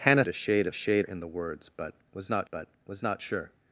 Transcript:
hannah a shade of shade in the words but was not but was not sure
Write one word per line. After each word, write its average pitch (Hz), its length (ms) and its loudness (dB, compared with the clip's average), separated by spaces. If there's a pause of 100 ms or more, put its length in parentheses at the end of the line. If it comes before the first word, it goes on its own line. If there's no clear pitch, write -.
hannah 139 240 8
a - 60 -2
shade 104 340 2
of 87 80 -4
shade 104 340 2
in 95 200 -4
the 85 80 -8
words 82 420 -8
but 80 240 -10 (180)
was 98 160 -10
not 104 220 -2
but - 240 -10 (180)
was 98 160 -12
not 104 220 -4
sure 92 300 -6 (200)